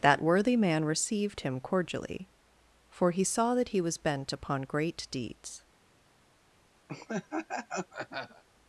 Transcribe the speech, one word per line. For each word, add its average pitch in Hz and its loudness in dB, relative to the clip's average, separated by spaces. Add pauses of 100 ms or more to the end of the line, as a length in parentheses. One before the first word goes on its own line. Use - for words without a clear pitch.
That 143 6
worthy 202 4
man 165 4
received 202 -2
him 131 -2
cordially, - -4 (580)
for 180 4
he 185 0
saw 233 2
that 247 2
he 190 2
was 165 -2
bent 139 -2
upon 139 -4
great 151 -4
deeds. - -8 (3000)